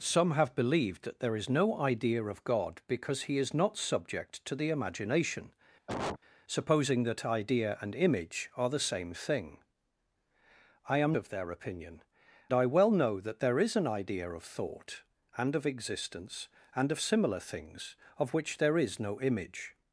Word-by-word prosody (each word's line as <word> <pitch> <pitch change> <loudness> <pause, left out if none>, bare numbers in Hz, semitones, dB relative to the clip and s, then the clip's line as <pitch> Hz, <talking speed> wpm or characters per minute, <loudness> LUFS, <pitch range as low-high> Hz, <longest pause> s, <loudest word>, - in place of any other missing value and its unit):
Some 170 0 +4
have 155 0 +3
believed 125 - +2
that - - -9
there 120 -3 0
is 105 -2 -3
no 190 +12 +3
idea 120 -4 +1
of 105 -1 -7
God - - -1
because 135 +3 -3
he 140 - +1
is 135 -2 0
not 200 +7 +2
subject - - -3
to - - -4
the 155 +3 0
imagination, 155 +2 -1 0.9
supposing 140 -5 +3
that 115 -1 -3
idea 115 -1 0
and 100 -1 -6
image 125 - +1
are 125 0 +2
the 150 +2 -1
same 85 -7 -1
thing. - - -3 1.3
I 135 - +3
am 150 +2 +4
of - - -1
their 90 -2 -5
opinion, 85 -1 -10 0.5
I 125 0 +6
well 190 - +7
know 120 - +3
that 110 +3 -8
there 125 -2 +3
is 220 +2 +3
an 195 -9 +3
idea 95 -4 -4
of 85 -1 -10
thought - - -8 0.3
and 135 +6 +1
of 150 -2 -2
existence 125 -7 -5 0.3
and 135 +4 +2
of 150 - -2
similar 220 0 +3
things 400 0 -10 0.2
of 150 - -1
which 160 -2 -1
there 155 +1 +4
is 125 - 0
no 105 +3 -4
image. 130 -4 -2
130 Hz, 165 wpm, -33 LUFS, 110-155 Hz, 1.3 s, well